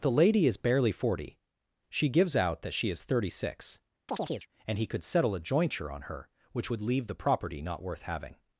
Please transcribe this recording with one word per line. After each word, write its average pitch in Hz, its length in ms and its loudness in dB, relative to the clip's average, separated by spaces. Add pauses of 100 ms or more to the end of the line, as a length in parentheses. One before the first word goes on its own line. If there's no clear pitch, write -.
"The 135 100 2
lady 175 360 6
is 113 100 2
barely 123 340 2
forty. 92 460 -2 (500)
She - 220 0
gives 160 260 4
out 90 280 2
that - 100 -6
she - 160 -2
is 87 140 -2
thirty 117 260 0
six. - 500 -6 (880)
And 104 100 -2
he 110 80 0
could 104 160 -4
settle 131 320 2
a 90 60 -4
jointure 131 500 -2
on 71 120 -8
her 69 280 -12 (220)
which 123 200 -4
would 110 120 -2
leave 120 260 0
the 95 80 -6
property 82 460 -2
not 82 200 -6
worth 87 200 -6
having." 80 340 -6 (240)